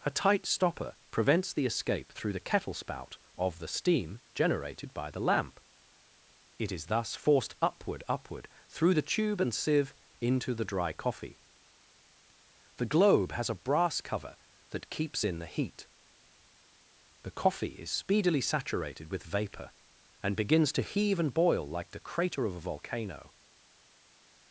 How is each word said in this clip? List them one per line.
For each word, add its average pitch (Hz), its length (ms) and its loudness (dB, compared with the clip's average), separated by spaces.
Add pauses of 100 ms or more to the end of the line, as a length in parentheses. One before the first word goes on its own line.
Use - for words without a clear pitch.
A 147 60 0
tight 196 380 2
stopper - 480 0 (160)
prevents 143 420 4
the 135 140 0
escape 92 440 -2
through 104 220 -2
the 92 60 -2
kettle - 340 0
spout - 460 -8 (180)
of 90 220 0
the 82 80 -8
steam 110 520 0 (140)
generated 113 640 -2
by 76 160 -6
the - 80 -6
lamp. 117 400 0 (1000)
It 107 140 -2
is 80 160 -6
thus 110 280 0
forced - 460 4
upward 92 460 -2
upward 120 400 -4 (200)
through 175 280 2
the 156 80 2
tube 214 360 0
and 123 140 2
sieve 143 400 2 (260)
into 123 360 0
the 110 100 -2
dry 90 260 0
coffee. - 460 -6 (1400)
The 120 100 0
globe 151 460 6
has 117 160 -2
a 104 120 -4
brass 160 400 2
cover - 360 -6 (340)
that - 180 -8
keeps - 340 -4
in 87 180 0
the 82 60 -6
heat. - 420 -6 (1400)
The 95 80 -6
coffee - 440 -2
is 82 160 -10
speedily 180 480 2
saturated 85 720 -4
with 92 120 -4
vapor, 82 480 -4 (520)
and 98 120 0
begins 139 380 4
to 123 80 2
heave 202 380 0
and 151 140 0
boil 127 340 4
like 85 240 -6
the - 140 -12
crater 170 400 -2
of 92 100 -2
a 87 40 -6
volcano. 85 720 -6 (1200)